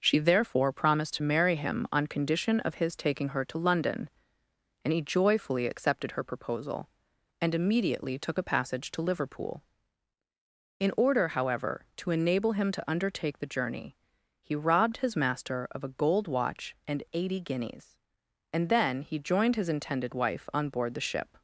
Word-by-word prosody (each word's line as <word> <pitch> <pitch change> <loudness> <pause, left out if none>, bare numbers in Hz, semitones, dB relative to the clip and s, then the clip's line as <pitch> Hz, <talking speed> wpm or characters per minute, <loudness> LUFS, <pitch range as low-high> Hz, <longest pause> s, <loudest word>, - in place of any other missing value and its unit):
She - - +6
therefore 155 - +4
promised 155 +1 +2
to 150 - -3
marry 165 +4 +4
him 145 -1 -2
on 145 0 +3
condition 160 +11 +1
of - - -3
his 165 -1 -1
taking 145 -1 -1
her 135 -1 -2
to 160 - -7
London, 175 -1 +1 0.7
and 155 +5 +1
he 165 - +1
joyfully 180 - +2
accepted - - -1
her - - -3
proposal, - - -6 0.5
and 165 0 +2
immediately 175 - +1
took 165 +4 -5
a 185 - -2
passage 130 +1 -1
to 165 - -4
Liverpool. 180 +2 -3 1.2
In 195 0 +2
order, 245 -6 +5
however, 130 -4 -2
to 175 - -3
enable 180 +7 +3
him 200 -1 +1
to 180 - -5
undertake 165 -3 -2
the 145 - -4
journey, 130 -3 -4 0.5
he 150 - -4
robbed 170 +10 +4
his 250 -9 -1
master 125 -2 -1
of - - -9
a 135 - -4
gold 160 +9 +2
watch 125 -4 -2
and 145 -1 -3
eighty 185 +2 -2
guineas, 130 -8 -7 0.6
and 165 0 0
then 180 - +3
he 155 +1 -5
joined 200 +11 +2
his 205 -5 -1
intended 140 -5 -2
wife 125 -1 -1
on 145 0 0
board 120 -2 -2
the - - -6
ship. - - -3
160 Hz, 165 wpm, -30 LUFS, 135-185 Hz, 1.2 s, She